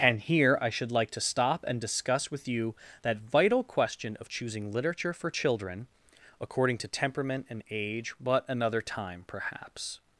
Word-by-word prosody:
And 125 -4 +8
here 140 +2 +6
I 115 - +2
should 120 +2 -3
like 115 -2 +3
to - - -6
stop 155 +7 +2
and 120 - 0
discuss 125 +5 0
with 140 -2 -8
you 115 -2 -1 0.3
that 115 -2 0
vital 225 - +6
question 115 - -1
of - - -13
choosing 110 -3 -5
literature 170 +9 -1
for 170 -1 -5
children, 105 - -1 0.5
according 130 -3 +1
to - - -6
temperament 135 -1 -1
and 110 -3 -9
age 110 +2 -3
but 130 +1 +3
another 115 -3 +1
time, 90 -6 -7
perhaps. - - -7
120 Hz, 165 wpm, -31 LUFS, 110-135 Hz, 0.5 s, And